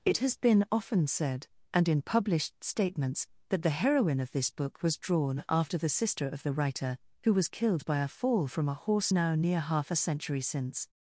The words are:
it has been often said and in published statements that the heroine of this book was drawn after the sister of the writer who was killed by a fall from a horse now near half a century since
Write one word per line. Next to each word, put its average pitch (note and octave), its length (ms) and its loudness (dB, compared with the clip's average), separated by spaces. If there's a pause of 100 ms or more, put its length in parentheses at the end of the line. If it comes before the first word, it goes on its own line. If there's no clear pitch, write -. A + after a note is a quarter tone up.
it A3 140 2
has B3+ 180 0
been G#3 360 4
often G#3 360 0
said C#3 400 -2 (260)
and F3 140 4
in D3+ 140 2
published G3+ 640 0
statements D#3 640 -2 (220)
that F3+ 120 0
the D#3+ 80 2
heroine E3+ 500 2
of C3 120 -4
this C3+ 180 -2
book - 320 -6
was E3 160 0
drawn C#3+ 500 0
after E3 300 0
the D#3 120 -2
sister - 380 -2
of C#3 160 -6
the C#3+ 100 -2
writer C#3 440 -2 (260)
who A3+ 100 4
was F#3 140 2
killed G#3 380 0
by D3 140 0
a C#3+ 80 0
fall A3 400 0
from D3 200 -2
a C#3+ 60 -2
horse G#3 400 0
now E3+ 240 2
near E3+ 240 2
half D3+ 320 -2
a F3 40 -2
century D3 460 -2
since - 480 -6 (180)